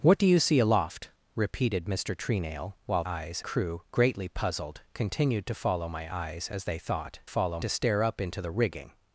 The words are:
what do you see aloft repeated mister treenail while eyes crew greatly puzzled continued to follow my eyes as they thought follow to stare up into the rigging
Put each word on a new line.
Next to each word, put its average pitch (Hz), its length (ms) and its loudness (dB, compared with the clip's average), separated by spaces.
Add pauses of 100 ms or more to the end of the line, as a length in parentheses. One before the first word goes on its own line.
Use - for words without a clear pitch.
what 165 140 8
do - 80 4
you 180 140 8
see 156 180 4
aloft 107 540 2 (240)
repeated 101 520 0
mister 98 280 -2
treenail 85 580 -4 (140)
while 90 200 0
eyes 82 360 -6
crew 85 400 -2 (120)
greatly 117 360 2
puzzled 85 540 -4 (100)
continued 117 540 0
to 113 80 -4
follow 87 340 0
my 82 260 -8
eyes 82 360 -6
as 98 140 -6
they 82 140 -4
thought 80 480 -6
follow 87 380 -2
to 110 60 -4
stare 107 340 2
up 113 180 -2
into 90 220 -4
the 85 80 -4
rigging 85 400 -2 (240)